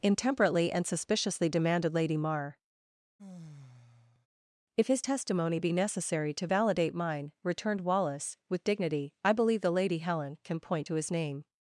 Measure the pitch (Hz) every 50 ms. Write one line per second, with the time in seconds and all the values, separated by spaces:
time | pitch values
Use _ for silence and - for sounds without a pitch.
0 | - 202 202 - - 254 277 - 214 170 160 170 170 170 - 175 175 - 180 160
1 | - - 196 - - 202 - - 175 160 156 170 160 165 170 175 165 160 160 165
2 | 160 160 160 151 151 156 156 147 143 143 143 _ _ _ _ _ _ _ _ _
3 | _ _ _ _ 202 190 180 175 165 156 147 143 135 127 123 123 120 120 - -
4 | _ _ _ _ _ _ _ _ _ _ _ _ _ _ _ - 220 - 262 254
5 | - - 277 262 - - 196 175 165 165 170 165 165 170 170 180 190 214 - 185
6 | - - 170 156 151 151 147 - 185 165 190 196 226 220 180 185 165 151 - 170
7 | 170 165 156 147 143 151 _ _ - 180 170 - - 214 208 196 175 180 180 196
8 | 190 147 139 147 - - - _ _ _ 185 175 _ 208 208 208 185 160 156 147
9 | 143 143 _ _ - 190 220 226 226 226 226 214 - 180 170 185 190 196 170 160
10 | 160 180 170 160 143 139 147 _ _ - 170 160 - - 185 156 147 - 165 156
11 | 156 - 175 165 160 147 139 139 151 _ _ _